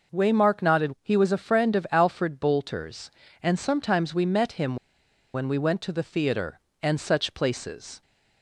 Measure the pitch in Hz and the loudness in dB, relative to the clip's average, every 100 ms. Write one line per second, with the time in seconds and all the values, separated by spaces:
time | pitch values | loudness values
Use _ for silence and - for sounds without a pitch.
0 | _ 175 202 220 208 208 170 160 151 135 | _ 0 2 4 4 4 2 2 0 -4
1 | - 208 190 190 - 226 233 202 170 165 | 0 2 4 0 2 2 2 0 0 2
2 | 175 - 170 139 147 143 - 98 80 - | 2 2 -4 0 0 0 -2 -8 -8 -14
3 | - _ - _ 170 180 - 285 220 180 | -18 _ -20 _ -2 -2 -2 -2 0 0
4 | 165 165 180 202 233 - 139 127 _ _ | 0 -2 0 0 -2 -2 -4 -4 _ _
5 | _ _ _ 131 131 139 156 170 - 165 | _ _ _ -6 -2 0 0 -2 -4 -6
6 | 151 170 147 110 85 - _ _ 151 151 | -4 -2 0 0 -4 -8 _ _ -2 -2
7 | - 156 - - 135 120 - - - - | 0 0 0 -2 -2 -2 -10 -14 -16 -20
8 | _ _ _ _ | _ _ _ _